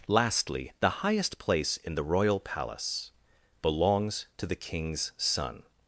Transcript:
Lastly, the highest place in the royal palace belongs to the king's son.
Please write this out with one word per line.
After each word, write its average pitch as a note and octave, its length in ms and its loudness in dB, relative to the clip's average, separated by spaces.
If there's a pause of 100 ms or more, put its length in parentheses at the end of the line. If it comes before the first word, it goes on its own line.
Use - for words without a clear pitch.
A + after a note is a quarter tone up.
Lastly, G2 720 0
the G2 100 4
highest G3+ 520 0
place E2 440 0
in E2 120 -6
the D2 80 0
royal G2 360 4
palace - 720 -6 (500)
belongs G2+ 680 2 (100)
to - 100 -4
the E2+ 80 0
king's D#2+ 640 -6
son. - 460 -4 (240)